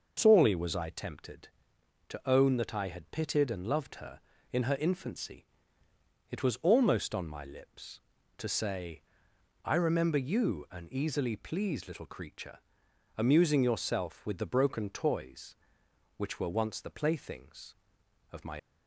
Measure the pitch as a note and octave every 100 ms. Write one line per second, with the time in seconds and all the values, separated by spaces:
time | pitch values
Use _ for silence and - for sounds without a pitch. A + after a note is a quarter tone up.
0 | _ - A3 G#3+ B2 F2+ E2+ F2+ E2 -
1 | F#2 D2 - C#2 - _ _ _ _ _
2 | _ - - C3 C#3 B2 A2+ G#2+ G2 E2
3 | - - D#3 D3 C#3 F#2+ F#2+ D3+ C#3 -
4 | - C3+ _ _ _ B2+ B2 C#3 E3 F#3
5 | B2+ - - - _ _ _ _ _ _
6 | _ _ _ A#2 C3 - E3+ B3 A3+ A2
7 | - G2+ E2 D2 C#2 C#2+ - - - -
8 | _ _ _ - G#2+ - G#2 F#2+ F2 D#2+
9 | _ _ _ _ _ _ - D3+ E3 E3
10 | E3+ D3 B2+ G#3+ G3 E2 C#2+ F2 E2+ C3
11 | D3+ D3 B2+ G#2+ - E3+ G#3 A#2+ F2+ E2
12 | - - D#2+ - - - _ _ _ _
13 | _ - A#2 D3+ E3 D3 B2 A2+ - A2
14 | F2 - - F#2 F#2+ B2+ C3+ B2 G#2 -
15 | D3+ G#2 C2 C2 - - _ _ _ _
16 | _ - G2+ - F2+ G2 A2 - - -
17 | D3+ D#3+ - C#2 C2 - - _ _ _
18 | _ _ _ - - D2+ _ _